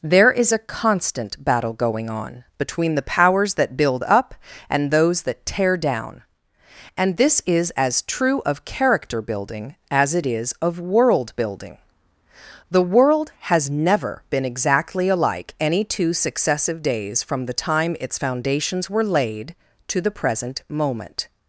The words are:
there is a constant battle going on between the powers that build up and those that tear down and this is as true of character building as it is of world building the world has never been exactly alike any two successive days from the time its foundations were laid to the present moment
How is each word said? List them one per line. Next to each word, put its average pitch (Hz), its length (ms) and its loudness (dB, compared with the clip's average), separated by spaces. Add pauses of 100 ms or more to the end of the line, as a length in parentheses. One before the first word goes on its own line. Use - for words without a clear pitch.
there 185 280 8
is 240 200 2
a 226 60 2
constant 170 840 -4
battle 120 300 0
going 113 360 -2
on 113 340 -8 (140)
between 160 380 -2
the 143 80 0
powers 190 500 2
that 131 240 -2
build 135 260 0
up 240 300 2 (360)
and 143 220 0
those 170 320 2
that - 220 -6
tear 185 300 0
down 123 480 -4 (720)
and 185 220 0
this 285 280 4
is 175 260 0
as 131 300 -2
true 262 440 -2
of 139 180 -4
character 226 560 0
building 107 560 -8 (160)
as 139 220 4
it 170 120 -2
is 120 360 -2
of 170 180 -2
world 185 560 2
building 101 420 -6 (920)
the 180 140 4
world 277 480 4 (200)
has 143 200 2
never 151 580 0
been 135 160 0
exactly 143 600 0
alike 131 500 0
any 165 260 0
two 170 300 -2
successive 160 680 -2
days 110 400 -2
from 131 220 -4
the 123 80 -6
time 160 460 -2
its - 200 -8
foundations 139 680 -2
were 220 160 -2
laid 131 520 -2 (320)
to 185 120 -2
the 196 120 -2
present 127 580 -4
moment 131 600 -4 (200)